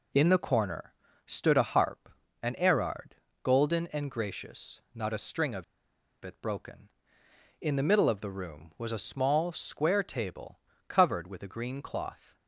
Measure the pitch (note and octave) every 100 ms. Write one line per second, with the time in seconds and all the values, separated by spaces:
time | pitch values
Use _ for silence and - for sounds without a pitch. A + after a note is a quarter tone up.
0 | _ C#3 E3 F#3 - A#2+ G2+ E2 - _
1 | _ _ - - D#3+ C#3 A#2 - F2 -
2 | - _ _ _ A#2+ - F3+ C#3 E2+ -
3 | - _ _ _ - C3 D3 E3+ E3+ D3+
4 | C#3+ A#2 G#2 - - - - - _ A2+
5 | A2 G#2+ - - D3 G2+ F2+ _ _ _
6 | _ _ F#2 _ A2+ G2+ - F2+ G2 _
7 | _ _ _ _ _ _ D#3 C#3 D3 G#3+
8 | D3+ G#2 G2+ F#2+ F2+ D2+ E2 _ A#2 A2+
9 | - - C3 D3+ F3 - - - D#3 G3+
10 | F#3 B2+ G2 - - - _ _ _ -
11 | E3+ F#2 E2+ F#2+ G2 A#2 B2 C3+ - G2+
12 | E2 - _ _